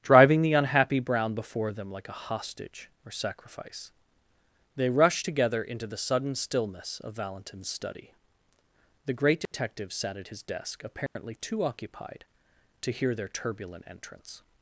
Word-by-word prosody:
Driving 135 +4 +11
the 160 -1 +4
unhappy 140 -2 +5
Brown 115 -3 0
before 110 -1 -4
them 100 -2 -10
like 95 0 -11
a - - -10
hostage - - -8 0.2
or - - -16
sacrifice, - - -8 0.8
they 130 -1 +1
rushed 160 +8 +5
together 125 -10 +1
into 115 0 -8
the 110 +1 -10
sudden 135 +4 0
stillness 100 -7 -2
of 110 0 -12
Valentin's 95 -2 -9
study. - - -7 0.9
The 135 - 0
great 145 +6 +3
detective 105 -4 -6
sat 95 0 -3
at 95 -2 -12
his - - -12
desk - - -7
apparently 115 0 -8
too 220 - -3
occupied - - -8 0.6
to 125 - -2
hear 125 -1 -1
their 100 -3 -7
turbulent 100 -9 -7
entrance. - - -15
115 Hz, 150 wpm, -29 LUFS, 105-135 Hz, 0.9 s, Driving